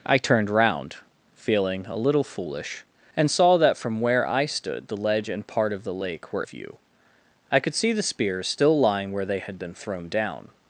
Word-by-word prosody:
I 135 - +6
turned 115 -5 +2
round, 110 +1 +2 0.4
feeling 95 -3 -1
a - - -8
little 140 +5 +2
foolish, - - -8 0.3
and 155 -1 +3
saw 180 +3 +6
that 160 - +5
from 110 -2 -4
where 120 +1 +3
I 140 +3 +1
stood - - -5
the - - -6
ledge 105 +1 -1
and 105 - -6
part 110 -1 -1
of 100 -1 -6
the - - -6
lake 90 -3 -8
were - - -2
view. - - -12 0.7
I - - +6
could 165 - -4
see 225 0 +3
the 215 -2 -1
spears 95 - -2
still 150 +2 +4
lying 100 -7 +2
where 100 -1 -3
they 100 -1 -2
had 95 0 -10
been 85 0 -10
thrown 95 -5 -8
down. 110 +3 -4
110 Hz, 200 wpm, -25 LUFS, 100-135 Hz, 0.7 s, I